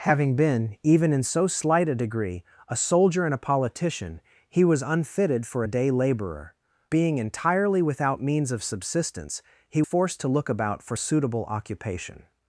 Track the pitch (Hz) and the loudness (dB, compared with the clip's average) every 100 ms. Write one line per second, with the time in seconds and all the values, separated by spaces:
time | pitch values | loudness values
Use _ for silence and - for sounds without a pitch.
0 | 156 147 139 127 156 120 110 104 151 160 | 2 2 4 4 2 2 -2 -2 4 6
1 | 165 139 123 165 185 - 156 165 170 120 | 6 2 0 0 0 0 2 2 2 0
2 | 117 113 98 90 _ - - 120 - 175 | -2 -2 -4 -6 _ -20 -8 -4 2 4
3 | 190 175 165 135 - 139 123 - - - | 4 2 0 -2 0 0 0 -2 -4 -4
4 | 90 80 _ _ _ 175 180 151 127 165 | -10 -12 _ _ _ 2 4 4 2 -2
5 | 160 - 196 120 117 127 110 123 135 127 | 0 -2 0 0 -2 -4 -2 0 0 2
6 | 131 117 95 76 73 _ _ _ _ 156 | 2 0 -4 -8 -14 _ _ _ _ 0
7 | 165 143 110 - 160 185 202 190 160 135 | 2 0 -4 -2 0 2 2 2 0 0
8 | 170 151 135 151 135 120 - 104 - 170 | -2 0 0 0 0 -4 -6 -8 -4 -4
9 | 165 - 73 - _ _ _ 156 151 175 | -4 -8 -12 -12 _ _ _ -2 0 0
10 | 185 - 139 139 143 110 107 101 - 117 | 0 -2 0 0 0 -2 -2 -4 -6 -8
11 | - 156 139 113 101 107 - 104 110 90 | 0 0 0 -4 -4 -8 -8 -8 -6 -8
12 | - - - _ | -10 -18 -20 _